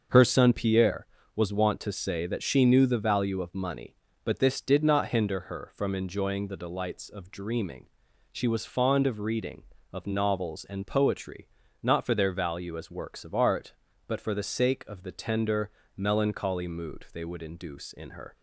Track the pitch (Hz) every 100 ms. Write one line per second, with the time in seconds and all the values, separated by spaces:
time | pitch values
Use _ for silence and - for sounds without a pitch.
0 | _ 123 123 - 123 - 113 110 110 73
1 | - _ _ - 101 104 107 101 107 -
2 | - 85 87 98 - 139 127 127 131 120
3 | 107 101 101 95 87 95 92 62 - _
4 | _ _ - 107 131 - - 143 151 147
5 | 95 117 104 95 - 80 - _ 101 95
6 | 95 98 98 98 101 92 87 90 90 -
7 | - 101 90 - 101 120 92 64 - _
8 | _ _ _ - 120 113 - - 127 139
9 | 135 107 107 113 85 67 - - _ 95
10 | 101 98 101 95 87 78 - 98 95 135
11 | 135 - - - - _ _ _ 120 139
12 | - 107 98 92 87 85 87 82 82 87
13 | 78 - 85 104 123 95 - _ _ _
14 | - 110 - 101 101 - 127 131 - 98
15 | 92 - - 113 107 107 104 _ _ -
16 | 101 107 107 101 98 92 90 85 82 -
17 | - 85 85 87 80 85 80 69 - -
18 | 80 - 60 _